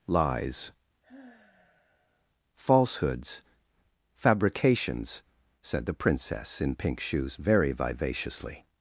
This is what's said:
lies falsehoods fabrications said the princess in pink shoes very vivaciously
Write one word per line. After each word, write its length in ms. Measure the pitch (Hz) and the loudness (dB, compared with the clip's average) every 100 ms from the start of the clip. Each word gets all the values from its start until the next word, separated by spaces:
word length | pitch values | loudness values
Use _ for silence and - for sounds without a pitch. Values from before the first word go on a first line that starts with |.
| - | 2
lies 640 | 87 76 62 65 62 - _ _ _ _ 269 254 226 208 _ _ _ _ _ _ _ _ _ _ | 2 2 0 -4 -8 -14 _ _ _ _ -20 -20 -20 _ _ _ _ _ _ _ _ _ _ _
falsehoods 880 | _ - 131 127 - 73 62 - - _ _ _ _ _ _ _ | _ 4 6 4 0 -2 -2 -10 -14 _ _ _ _ _ _ _
fabrications 1080 | _ 131 107 101 - 135 120 - 58 57 - _ _ _ _ | _ 2 4 2 4 2 4 0 -6 -8 -12 _ _ _ _
said 240 | - 73 | -6 -4
the 100 | 87 | -4
princess 680 | 78 107 69 - 53 - - | 0 0 0 -2 -8 -6 -4
in 120 | 71 | -2
pink 280 | 62 82 64 | 0 -4 -4
shoes 340 | - 76 65 - | -4 -2 -4 -4
very 360 | 76 107 71 | 2 4 4
vivaciously 920 | 64 62 62 71 62 - - 57 - _ _ | 0 -4 -2 -4 -4 -8 -10 -12 -14 _ _